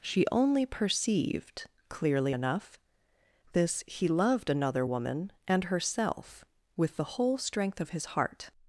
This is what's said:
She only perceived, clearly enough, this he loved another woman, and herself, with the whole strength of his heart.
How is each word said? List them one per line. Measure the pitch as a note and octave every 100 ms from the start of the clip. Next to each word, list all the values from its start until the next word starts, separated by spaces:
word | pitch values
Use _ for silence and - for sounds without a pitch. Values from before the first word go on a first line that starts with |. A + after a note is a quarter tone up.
She | - F#3+ -
only | A#3 C#4 C#4
perceived, | C4 - G3+ - - G3+ C3 - - - - _ _
clearly | - D#3+ C#3 C3+
enough, | C3 B2+ E3+ - - _ _ _ _ _ _ _
this | F3 E3+ - -
he | - F3
loved | D#3+ G#3+ B3+ -
another | C#3+ C#3 B2+
woman, | B2+ B2 A#2+ C#3 F#3+ _ -
and | F#3
herself, | F3+ F3+ - - A3 - - - - _ _ -
with | D#3+ -
the |
whole | D3+ - B3 C4
strength | - G#3 G3 -
of | E3
his | D#3+ -
heart. | - B2+ - - _